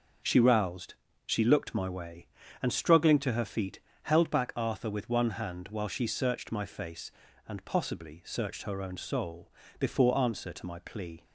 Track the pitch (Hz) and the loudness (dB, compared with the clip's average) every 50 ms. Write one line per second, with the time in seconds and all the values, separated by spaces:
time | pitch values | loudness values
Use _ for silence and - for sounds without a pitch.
0 | _ _ _ _ _ - - 131 117 127 120 110 98 90 90 92 - - - _ | _ _ _ _ _ 2 4 6 6 8 6 6 2 0 -4 -8 -14 -16 -20 _
1 | _ _ _ _ _ - - - 107 113 143 147 - - - 104 95 95 90 92 | _ _ _ _ _ -4 -2 0 4 4 4 4 2 -2 -4 -2 -2 -2 -4 -6
2 | 87 85 85 82 - _ _ _ - - - - - 127 - - - - 165 160 | -8 -8 -10 -16 -18 _ _ _ -20 -20 -10 -4 -4 -2 -2 -2 4 6 6 6
3 | 147 160 151 139 - 135 110 117 117 - - 120 98 98 - - _ _ _ _ | 8 6 6 6 4 0 -2 -2 -4 -2 -2 -2 -2 -2 -6 -12 _ _ _ _
4 | _ - 156 165 170 151 - 135 123 - - 120 117 113 110 - - 110 104 104 | _ 2 4 4 4 4 0 -2 -2 -2 -4 -4 -2 -2 -4 -4 -4 -4 -4 -4
5 | - - 120 120 120 117 101 104 110 95 87 90 90 95 104 107 107 98 - - | -4 0 0 2 2 0 0 -2 -6 -6 -6 -8 -10 -8 -4 -4 -4 -4 -2 -4
6 | 120 107 - - 135 127 123 - - - - 104 101 - - - 95 85 85 - | -4 -4 -2 -2 -2 -2 -2 -4 -6 -6 -4 -4 -4 -6 -6 -8 -8 -8 -8 -12
7 | - - _ - - - _ _ _ - 107 95 _ - - 180 170 - - 87 | -14 -16 _ -20 -20 -20 _ _ _ -10 -10 -10 _ -2 -2 -2 0 -2 -6 -8
8 | 85 78 78 87 _ - - - 110 - - - - 107 98 95 95 92 92 - | -8 -14 -14 -16 _ -8 -4 -4 -4 -4 -6 -8 -6 -6 -4 -4 -4 -6 -6 -8
9 | - - 143 127 101 85 82 85 87 _ _ - - - _ - 143 127 - - | -6 -4 -4 -2 -2 -4 -8 -12 -16 _ _ -20 -20 -20 _ -6 -6 -2 4 4
10 | 127 123 123 135 131 120 110 - - 92 85 - - 90 87 85 _ - - 110 | 6 6 6 6 4 2 0 -2 -6 -8 -8 -8 -8 -8 -10 -10 _ -10 -8 -6
11 | 92 85 82 82 _ _ | -6 -6 -8 -12 _ _